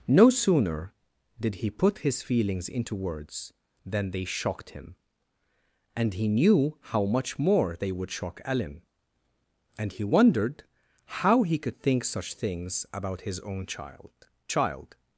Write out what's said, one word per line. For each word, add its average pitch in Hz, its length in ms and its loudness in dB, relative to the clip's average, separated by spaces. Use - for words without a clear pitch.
No 180 220 8
sooner 101 640 2
did 110 160 0
he 107 140 -4
put 196 300 0
his 139 220 -2
feelings 98 460 0
into 117 280 -4
words 82 580 -8
than 98 260 -2
they 92 140 -2
shocked - 460 -4
him, 76 240 -14
and 113 200 0
he 107 120 0
knew 147 540 4
how 104 240 0
much 113 320 -2
more 139 400 2
they 98 140 -2
would 92 200 -4
shock - 340 -8
Ellen, 95 360 -4
and 107 160 -4
he 104 120 -6
wondered 135 580 4
how 226 380 2
he 160 160 0
could - 220 -6
think 127 240 2
such - 300 -8
things 90 580 -6
about 95 300 -6
his 92 180 -6
own 95 260 -8
child - 440 -12
child. 92 480 -2